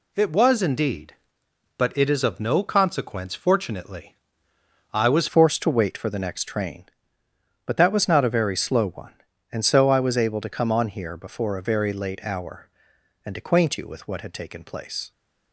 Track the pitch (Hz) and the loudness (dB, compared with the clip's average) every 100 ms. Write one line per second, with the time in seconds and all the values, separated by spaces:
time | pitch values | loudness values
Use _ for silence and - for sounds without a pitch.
0 | _ - 202 165 254 233 180 127 151 82 | _ -2 0 4 4 4 0 0 0 -2
1 | 76 _ _ _ _ _ _ - 123 - | -12 _ _ _ _ _ _ -2 -2 2
2 | 143 143 127 92 107 156 202 202 190 - | 2 2 0 0 0 0 2 2 2 -2
3 | - 98 92 - - 190 - 101 87 92 | -6 -10 -10 -4 0 0 0 -8 -8 -14
4 | - _ _ _ _ _ _ _ _ 107 | -14 _ _ _ _ _ _ _ _ 0
5 | 120 151 - 165 160 - - 120 101 - | 2 2 4 6 6 4 0 2 0 -2
6 | 110 101 95 - - 107 92 80 - _ | -6 -4 -6 -6 -8 -6 -6 -8 -20 _
7 | _ _ _ _ _ _ - 120 175 208 | _ _ _ _ _ _ -6 2 4 4
8 | - 156 127 117 107 92 - 123 101 - | 4 4 4 2 0 -2 0 2 0 -4
9 | - _ _ _ _ 117 - 139 135 135 | -18 _ _ _ _ -4 2 4 6 4
10 | 127 120 113 107 104 - 117 113 113 104 | 2 0 0 -2 -6 -4 0 0 0 -4
11 | 85 85 92 - 110 95 95 107 104 98 | -8 -10 -12 -6 -4 -2 -2 0 0 -2
12 | 98 95 107 95 87 - - _ _ _ | -6 -6 -6 -6 -8 -14 -20 _ _ _
13 | _ _ - 92 - 170 165 - 80 80 | _ _ -12 -12 0 2 2 -2 -8 -12
14 | - 92 90 - 85 85 - - - - | -8 -8 -8 -12 -12 -12 -12 -12 -10 -12
15 | - _ _ _ _ | -12 _ _ _ _